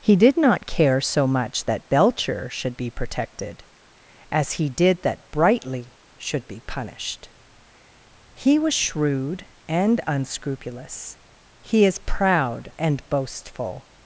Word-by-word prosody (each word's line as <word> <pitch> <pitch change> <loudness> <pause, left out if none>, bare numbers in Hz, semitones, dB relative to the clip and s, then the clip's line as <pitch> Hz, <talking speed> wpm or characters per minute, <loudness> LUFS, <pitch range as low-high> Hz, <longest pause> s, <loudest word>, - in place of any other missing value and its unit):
He 210 - +7
did 235 +8 +7
not 290 -7 +4
care 135 -5 +3
so 140 0 +2
much 130 -3 -1
that - - -3
Belcher - - +2
should 125 -1 -5
be 125 -1 -5
protected - - -8 0.7
as 150 -2 +1
he 155 - -1
did 175 +6 +3
that - - -3
Brightly 130 - +1 0.2
should - - -5
be - - -14
punished. - - -8 1.0
He 280 +3 +4
was 315 0 +1
shrewd 150 - 0 0.2
and 200 +8 +2
unscrupulous; 135 -3 -6 0.4
he 220 -3 +5
is 190 -3 +2
proud 175 -11 0
and 150 -4 -1
boastful. 135 -3 -5
150 Hz, 125 wpm, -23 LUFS, 130-190 Hz, 1.0 s, He